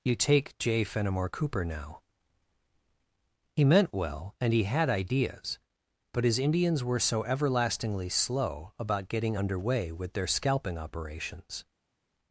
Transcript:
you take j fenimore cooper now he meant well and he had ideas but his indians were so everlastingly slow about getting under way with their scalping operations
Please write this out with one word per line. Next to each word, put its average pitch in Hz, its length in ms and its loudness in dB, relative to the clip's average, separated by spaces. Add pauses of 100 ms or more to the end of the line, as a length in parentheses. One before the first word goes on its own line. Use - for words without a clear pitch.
you 123 120 2
take - 420 2
j 113 260 2
fenimore 95 460 0
cooper 143 340 -2
now 76 380 -6 (1500)
he 151 80 6
meant 165 300 6
well 82 480 -4
and 117 120 4
he 113 100 4
had 135 260 0
ideas 107 720 -2 (540)
but 120 100 0
his 117 160 2
indians 156 440 2
were 123 160 -2
so 110 240 2
everlastingly 120 840 0
slow 92 680 -2
about 104 300 -2
getting 110 280 0
under 98 240 0
way 101 320 -2
with 87 220 -8
their 92 140 -2
scalping 135 500 0
operations 80 880 -10 (640)